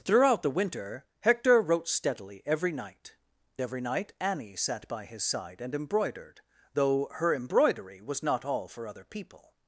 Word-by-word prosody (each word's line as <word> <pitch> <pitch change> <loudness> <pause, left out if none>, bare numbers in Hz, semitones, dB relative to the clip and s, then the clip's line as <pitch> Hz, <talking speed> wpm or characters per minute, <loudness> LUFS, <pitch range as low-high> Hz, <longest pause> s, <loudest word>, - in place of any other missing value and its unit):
Throughout 240 +3 +6
the 145 - +1
winter 140 - -3
Hector 240 +1 +6
wrote 170 -4 +1
steadily 100 -11 -2
every 155 +4 +1
night, 150 - -11 0.5
every 130 0 -4
night 125 +12 -3
Annie 185 - -3
sat - - -2
by - - -7
his - - -7
side 90 +4 -2
and 125 +3 -5
embroidered 210 - -3 0.3
though 140 0 +2
her 170 +1 +2
embroidery 95 -7 +2
was 140 +6 -4
not 130 -5 0
all 140 - -3
for 115 -1 -10
other 105 - -12
people. 205 - -14
145 Hz, 160 wpm, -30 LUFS, 125-195 Hz, 0.5 s, Throughout